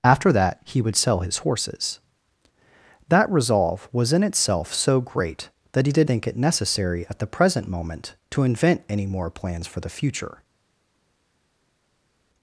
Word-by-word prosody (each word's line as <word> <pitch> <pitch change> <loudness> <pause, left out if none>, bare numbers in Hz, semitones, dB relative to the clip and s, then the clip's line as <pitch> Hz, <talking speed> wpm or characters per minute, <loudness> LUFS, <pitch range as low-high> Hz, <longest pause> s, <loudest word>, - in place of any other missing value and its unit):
After 130 +3 +6
that 95 -3 +2
he 130 - -2
would 110 -3 -2
sell - - +4
his 90 -1 -2
horses. - - -3 1.1
That 195 +5 +5
resolve 105 - +1
was 120 +2 +1
in 175 +4 +4
itself 210 - +1
so 135 -2 +3
great 90 -9 -5 0.2
that 130 +1 +2
he 145 - +2
did 155 0 +3
think 120 -5 -1
it - - -4
necessary 105 - 0
at - - -10
the - - -4
present 130 - +1
moment 85 -3 -9 0.2
to 140 - 0
invent 130 +8 +2
any 105 -1 -3
more 95 -4 -5
plans 85 -2 -8
for 90 - -10
the - - -10
future. - - -5
115 Hz, 155 wpm, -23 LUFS, 95-140 Hz, 1.1 s, After